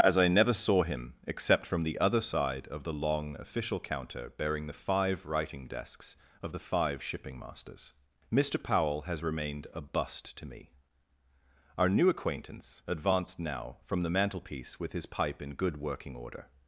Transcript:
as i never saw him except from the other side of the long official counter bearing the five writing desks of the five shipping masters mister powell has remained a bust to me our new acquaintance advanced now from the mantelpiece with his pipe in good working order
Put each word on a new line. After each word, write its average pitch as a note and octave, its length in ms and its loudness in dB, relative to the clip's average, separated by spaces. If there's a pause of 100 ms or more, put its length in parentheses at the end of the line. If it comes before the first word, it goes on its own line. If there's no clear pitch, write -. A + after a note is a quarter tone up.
as F2+ 140 8
i F#2 100 8
never G#2 240 6
saw G2+ 300 6
him B1+ 320 -2 (140)
except - 400 2
from E2+ 180 0
the D#2+ 160 -2
other G2+ 220 4
side C#2 480 -2
of D2 160 -8
the D#2+ 80 -4
long D2+ 440 0
official - 440 -4
counter B1+ 560 -6
bearing D2+ 300 0
the D2+ 120 -10
five F#2+ 460 0
writing D2+ 420 -2
desks - 480 -8 (260)
of E2 120 -6
the D#2+ 80 -6
five D2+ 420 0
shipping - 380 -8
masters - 540 -12 (380)
mister C#3+ 280 2
powell D2+ 440 2
has E2 220 -4
remained D2+ 500 -2
a E2 80 -6
bust - 560 -4
to - 100 -12
me B1+ 260 -14 (1040)
our F2+ 100 6
new A#2+ 200 6
acquaintance - 800 -4
advanced F#2 500 0
now C2 460 -6
from F#2 160 0
the E2+ 100 2
mantelpiece F2+ 680 -2
with E2+ 140 -4
his F2+ 120 -4
pipe D#2 340 -4
in C#2+ 140 -8
good F2 220 0
working C#2 400 -6
order A#1+ 320 -12 (200)